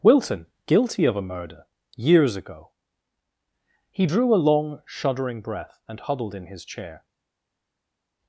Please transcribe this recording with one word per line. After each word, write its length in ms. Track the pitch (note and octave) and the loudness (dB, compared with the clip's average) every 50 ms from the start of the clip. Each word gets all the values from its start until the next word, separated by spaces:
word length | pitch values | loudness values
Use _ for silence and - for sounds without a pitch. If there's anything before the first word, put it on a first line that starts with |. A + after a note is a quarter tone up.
| - | 8
Wilton 440 | G#3 C#4 C4+ - - A2+ F2 E2 _ _ _ _ | 8 6 6 4 -2 -6 -6 -8 _ _ _ _
guilty 400 | - D3+ G#3 B3+ A3+ - - E3+ | 2 2 2 2 0 0 0 0
of 100 | B2+ G#2 | 2 2
a 60 | G2+ | 0
murder, 460 | G2 F#2 F#2 F2+ F2 E2 E2 D#2 - _ _ _ _ _ _ | -6 -6 -8 -8 -10 -10 -14 -20 -20 _ _ _ _ _ _
years 400 | - A2 C#3+ F3 E3 D3+ B2 G2+ | -4 2 6 6 6 6 4 0
ago! 360 | G2 - - E2 D#2+ - _ _ _ _ _ _ _ _ _ _ _ _ _ _ _ _ _ _ _ _ _ _ _ _ _ | -4 -10 -12 -18 -18 -20 _ _ _ _ _ _ _ _ _ _ _ _ _ _ _ _ _ _ _ _ _ _ _ _ _
He 160 | _ - F#3+ | _ -2 -2
drew 280 | D3+ D#3 A3 B3+ B3 A3+ | 0 0 0 2 2 2
a 60 | F#3+ | 4
long, 420 | D3 D3+ D3+ D3 D3+ D3+ D3 B2+ _ | 4 4 4 2 0 -4 -10 -12 _
shuddering 560 | - - - - C#3 B2+ C3 C3 B2+ A#2 A2+ | -18 -12 -4 -2 -2 -2 -2 -4 -6 -6 -8
breath 400 | G2+ A2 G#2+ F2 E2+ - _ _ _ - | -8 -8 -8 -8 -8 -12 _ _ _ -16
and 100 | A2+ A2 | -16 -12
huddled 340 | - - C#3+ C3 A#2 G#2 G2 | -6 -6 -4 -4 -4 -8 -8
in 140 | F#2+ F2+ | -10 -12
his 160 | F2 F#2+ F2 - | -12 -14 -16 -16
chair. 400 | - - - G2 E2+ D#2+ D2+ _ _ _ _ _ _ _ _ _ _ _ _ _ _ _ _ _ _ _ _ _ _ _ _ _ | -14 -14 -12 -12 -14 -14 -18 _ _ _ _ _ _ _ _ _ _ _ _ _ _ _ _ _ _ _ _ _ _ _ _ _